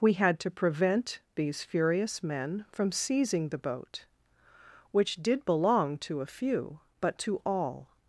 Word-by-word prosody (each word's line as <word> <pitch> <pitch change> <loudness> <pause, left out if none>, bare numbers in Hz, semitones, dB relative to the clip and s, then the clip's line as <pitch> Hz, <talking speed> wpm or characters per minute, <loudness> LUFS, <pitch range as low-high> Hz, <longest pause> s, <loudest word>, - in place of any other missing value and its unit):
We 220 -1 +7
had 185 -4 +4
to 185 - -3
prevent 185 +5 +1 0.2
these 145 -2 -2
furious 175 +6 +1
men 155 +6 -4
from 200 -2 0
seizing 200 - +1
the - - -5
boat, - - -7 0.8
which 205 -1 +3
did 245 - +1
belong 175 -3 +3
to 150 -2 -5
a - - -4
few, 235 - -3 0.2
but 175 -2 -1
to 210 -5 -2
all! 190 -4 -2
185 Hz, 150 wpm, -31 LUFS, 160-210 Hz, 0.8 s, We